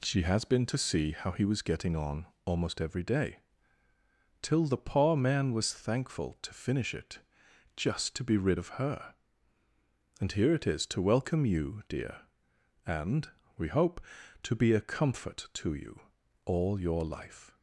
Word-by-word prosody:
She 95 Hz, -, +2 dB
has 95 Hz, +7 st, +2 dB
been 125 Hz, -1 st, +4 dB
to 145 Hz, -, 0 dB
see 80 Hz, -, +2 dB
how 85 Hz, +4 st, -4 dB
he 100 Hz, +3 st, +1 dB
was 105 Hz, +1 st, +1 dB
getting 80 Hz, +1 st, -1 dB
on 75 Hz, +1 st, -4 dB, 0.2 s
almost 85 Hz, -2 st, -1 dB
every 80 Hz, +3 st, -3 dB
day, -, -, 0 dB, 1.0 s
till 160 Hz, +2 st, +3 dB
the 130 Hz, -5 st, +1 dB
poor 145 Hz, +6 st, +4 dB
man 135 Hz, -1 st, +3 dB
was 110 Hz, -1 st, +2 dB
thankful 130 Hz, +4 st, -4 dB
to -, -, -8 dB
finish 125 Hz, -2 st, -1 dB
it, -, -, -12 dB, 0.6 s
just -, -, 0 dB
to -, -, -3 dB
be 115 Hz, -4 st, +3 dB
rid 95 Hz, -3 st, +3 dB
of 85 Hz, -, -8 dB
her, -, -, -3 dB, 1.1 s
and 100 Hz, -, -1 dB
here 105 Hz, -, +5 dB
it 155 Hz, -, -3 dB
is -, -, +1 dB
to 100 Hz, -, -2 dB
welcome 135 Hz, -, +4 dB
you, 100 Hz, -, -1 dB
dear, -, -, -6 dB, 0.7 s
and, 95 Hz, -, -1 dB, 0.3 s
we 80 Hz, -, -3 dB
hope, 170 Hz, -, +2 dB, 0.4 s
to 120 Hz, -, -1 dB
be 115 Hz, 0 st, +5 dB
a 110 Hz, -, +5 dB
comfort 130 Hz, +3 st, -2 dB
to -, -, -3 dB
you, 70 Hz, -, -12 dB, 0.4 s
all 90 Hz, +3 st, +1 dB
your 85 Hz, -2 st, 0 dB
life." 80 Hz, -, -10 dB
105 Hz, 165 wpm, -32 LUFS, 85-130 Hz, 1.1 s, here